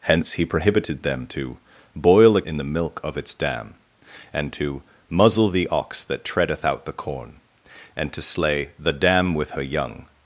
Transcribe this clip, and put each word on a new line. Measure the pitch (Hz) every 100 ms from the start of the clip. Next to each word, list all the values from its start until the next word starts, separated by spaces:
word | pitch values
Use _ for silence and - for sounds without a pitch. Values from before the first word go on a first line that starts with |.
Hence | - 82 82
He | -
prohibited | 80 82 92 101 - 71
them | 76 67 62
to | - 65 64 _ - _
"boil | 80 87 98 113
a | 101
in | 87 76
the |
milk | 71 78 82 -
of | 78 73
its | - -
dam"; | 73 60 55 - _ _ - - -
and | 73 71
to | - 73 67 _ _ _
"muzzle | 82 110 107 107
the | 90 87
ox | 76 - - -
that | 69
treadeth | - - 82 76 76
out | 67 76
the |
corn"; | - - 67 58 - _ _ _ - - -
and | 76
to | -
slay | - - 80 73 71 -
"the | 80
dam | 71 90 92 90 78
with | 76
her | -
young." | 69 76 64 - - _